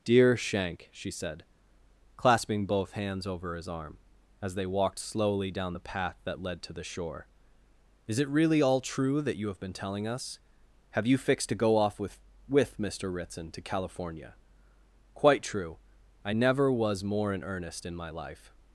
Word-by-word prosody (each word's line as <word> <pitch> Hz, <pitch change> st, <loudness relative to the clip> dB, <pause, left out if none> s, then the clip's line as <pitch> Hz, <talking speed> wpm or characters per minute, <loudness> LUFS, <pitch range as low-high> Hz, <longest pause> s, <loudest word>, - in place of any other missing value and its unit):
"Dear 125 Hz, +1 st, +9 dB
Shank," 95 Hz, -6 st, -2 dB
she -, -, -8 dB
said, -, -, -7 dB, 0.7 s
clasping 105 Hz, -2 st, +4 dB
both 95 Hz, -2 st, 0 dB
hands 100 Hz, -2 st, -4 dB
over 90 Hz, -2 st, -5 dB
his 85 Hz, -, -10 dB
arm 80 Hz, -4 st, -9 dB, 0.4 s
as 95 Hz, -2 st, -5 dB
they 100 Hz, -2 st, -2 dB
walked 95 Hz, 0 st, +1 dB
slowly 100 Hz, -2 st, 0 dB
down 90 Hz, -2 st, -4 dB
the 85 Hz, -, -8 dB
path -, -, -5 dB
that -, -, -6 dB
led -, -, -6 dB
to -, -, -10 dB
the -, -, -10 dB
shore, -, -, -8 dB, 0.8 s
"is 110 Hz, -, -2 dB
it 145 Hz, 0 st, +3 dB
really 155 Hz, +1 st, +5 dB
all 130 Hz, -1 st, +6 dB
true 135 Hz, +3 st, 0 dB
that 140 Hz, -, -1 dB
you 105 Hz, +1 st, -4 dB
have 95 Hz, -, -9 dB
been 95 Hz, -1 st, -8 dB
telling 100 Hz, +2 st, -5 dB
us? 120 Hz, +3 st, -5 dB, 0.5 s
Have 110 Hz, 0 st, 0 dB
you 135 Hz, +2 st, +6 dB
fixed 135 Hz, 0 st, +2 dB
to 120 Hz, -, 0 dB
go 110 Hz, 0 st, +5 dB
off 105 Hz, -1 st, +3 dB
with 100 Hz, -3 st, -7 dB, 0.3 s
with -, -, +3 dB
Mister 95 Hz, -1 st, -4 dB
Ritson 85 Hz, -2 st, -8 dB
to -, -, -11 dB
California?" 90 Hz, -4 st, -6 dB, 0.8 s
"Quite -, -, +7 dB
true; 85 Hz, -6 st, -5 dB, 0.4 s
I 100 Hz, -, -3 dB
never 130 Hz, +5 st, +5 dB
was 110 Hz, -6 st, +1 dB
more 105 Hz, 0 st, 0 dB
in 95 Hz, -, -5 dB
earnest 90 Hz, -4 st, -7 dB
in 85 Hz, -1 st, -8 dB
my 85 Hz, -1 st, -8 dB
life. 80 Hz, 0 st, -12 dB
100 Hz, 180 wpm, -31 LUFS, 90-115 Hz, 0.8 s, Dear